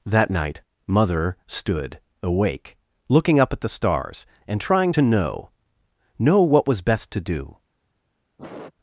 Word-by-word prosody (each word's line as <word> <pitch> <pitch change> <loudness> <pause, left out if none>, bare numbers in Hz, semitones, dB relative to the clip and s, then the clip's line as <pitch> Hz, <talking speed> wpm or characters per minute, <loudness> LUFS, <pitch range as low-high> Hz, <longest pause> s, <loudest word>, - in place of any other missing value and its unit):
That 110 -1 +2
night 75 -6 -4 0.3
mother 90 -3 +1
stood, - - -4 0.2
awake, 95 +3 -2 0.3
looking 155 +2 +4
up 130 - +3
at - - -7
the - - -3
stars - - -2 0.2
and 105 0 -3
trying 185 - +2
to 160 -3 +2
know 115 -8 0 0.7
know 190 +7 +5
what 150 -5 +4
was 125 -8 0
best 110 +3 -1
to 105 - -4
do. 75 -5 -8
110 Hz, 135 wpm, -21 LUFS, 90-145 Hz, 0.7 s, know